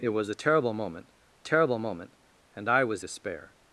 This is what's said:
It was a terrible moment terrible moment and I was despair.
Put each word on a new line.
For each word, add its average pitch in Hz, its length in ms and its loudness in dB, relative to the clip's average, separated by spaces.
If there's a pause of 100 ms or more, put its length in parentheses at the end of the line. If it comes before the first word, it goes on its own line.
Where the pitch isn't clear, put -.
It 120 80 0
was 107 200 -2
a 104 60 -2
terrible 151 380 2
moment 98 380 -8 (300)
terrible 156 360 2
moment 98 360 -6 (400)
and 104 100 -8
I 127 200 4
was 104 180 -2
despair. - 540 -10 (200)